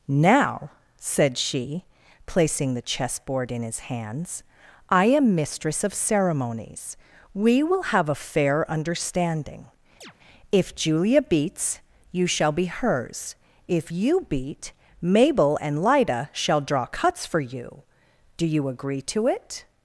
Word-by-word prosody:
"Now," 165 Hz, -, +4 dB, 0.3 s
said 145 Hz, -7 st, +1 dB
she, 145 Hz, +6 st, -2 dB, 0.4 s
placing 155 Hz, -6 st, +1 dB
the 120 Hz, -, -5 dB
chessboard 130 Hz, +1 st, -4 dB
in 120 Hz, -1 st, -5 dB
his 115 Hz, -1 st, -6 dB
hands, 125 Hz, -, -8 dB, 0.5 s
"I 185 Hz, -1 st, +6 dB
am 250 Hz, -4 st, +5 dB
mistress 155 Hz, +1 st, -2 dB
of 205 Hz, -2 st, -1 dB
ceremonies. 145 Hz, -, -1 dB, 0.4 s
We 230 Hz, +6 st, +4 dB
will 370 Hz, +5 st, +1 dB
have 185 Hz, -, +2 dB
a 145 Hz, -, 0 dB
fair 150 Hz, +1 st, 0 dB
understanding. 165 Hz, 0 st, -3 dB, 0.9 s
If 190 Hz, -4 st, +2 dB
Julia 180 Hz, -, +3 dB
beats, 170 Hz, -, -1 dB, 0.3 s
you 180 Hz, -1 st, 0 dB
shall 155 Hz, -4 st, +2 dB
be 180 Hz, +4 st, -1 dB
hers; 175 Hz, -, -3 dB, 0.3 s
if 170 Hz, -1 st, -2 dB
you 275 Hz, -, +1 dB
beat, 145 Hz, +1 st, -7 dB, 0.3 s
Mabel 185 Hz, -, +4 dB
and 150 Hz, +1 st, -3 dB
Lida 220 Hz, -, +3 dB
shall 155 Hz, -4 st, +2 dB
draw 140 Hz, 0 st, -1 dB
cuts 350 Hz, +1 st, -1 dB
for 170 Hz, -3 st, -1 dB
you. 130 Hz, -1 st, -12 dB, 0.5 s
Do 170 Hz, -, 0 dB
you 150 Hz, -4 st, 0 dB
agree 135 Hz, +1 st, -6 dB
to 215 Hz, -, -1 dB
it?" -, -, -4 dB
160 Hz, 130 wpm, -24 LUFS, 140-200 Hz, 0.9 s, I